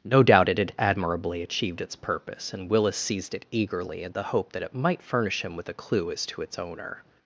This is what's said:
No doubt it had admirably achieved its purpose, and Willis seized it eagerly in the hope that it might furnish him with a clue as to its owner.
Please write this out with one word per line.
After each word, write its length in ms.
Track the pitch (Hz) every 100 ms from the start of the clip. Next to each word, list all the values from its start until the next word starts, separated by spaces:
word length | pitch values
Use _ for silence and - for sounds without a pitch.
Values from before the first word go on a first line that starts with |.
No 200 | - 135
doubt 260 | 123 98 92
it 80 | 92
had 160 | 98 -
admirably 640 | 107 98 85 85 87 87
achieved 380 | 87 - 98 85
its 140 | -
purpose, 580 | - - 85 - - -
and 160 | 101 92
Willis 280 | 110 107 -
seized 380 | - 98 -
it 100 | 90 -
eagerly 520 | 117 101 90 90 82
in 100 | 90
the 100 | -
hope 280 | 101 110 -
that 120 | 92
it 100 | 90
might 280 | 127 165 175
furnish 420 | - 127 104 -
him 120 | 95
with 140 | 85 -
a 40 |
clue 380 | - - 107 85
as 140 | 73 -
to 140 | -
its 160 | 80 -
owner. 460 | 90 85 - - _ _